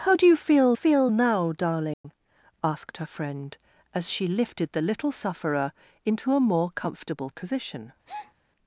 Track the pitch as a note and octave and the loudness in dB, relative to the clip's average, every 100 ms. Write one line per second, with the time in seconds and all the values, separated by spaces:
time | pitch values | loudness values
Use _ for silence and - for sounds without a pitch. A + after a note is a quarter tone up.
0 | F#4+ F#4 F4+ D#4+ - C#4+ B3+ A#3 D#4+ C#4+ | 4 6 6 6 4 4 6 4 4 4
1 | B3+ A3 B3 G#3 E3+ D#3+ F3 E3 D#3 D3+ | 4 2 2 2 0 0 -2 0 -4 -6
2 | C#3+ _ _ _ _ _ D#3+ D#3 - - | -12 _ _ _ _ _ -4 -4 -12 -12
3 | D#3 - D3 C#3 C#3 - _ _ _ F3+ | -12 -8 -8 -6 -10 -14 _ _ _ -6
4 | E3+ - F#3 G3 A#3+ - D#3+ D#3+ E3 A3 | -4 -2 -2 0 -2 -2 -4 -2 -2 -2
5 | D4 - G3+ E3 D#3+ C#3+ C#3 _ _ _ | -4 -4 -8 -4 -4 -2 -4 _ _ _
6 | - G#3+ B3+ C#4 B3 E3+ F3 - F3 D3+ | -4 -2 0 2 2 2 0 -4 -8 -8
7 | - D#3 C3+ - F3+ C4 - B2+ A2+ _ | -10 -8 -8 -10 -8 -6 -6 -12 -14 _
8 | _ G#5 - _ _ _ | _ -16 -16 _ _ _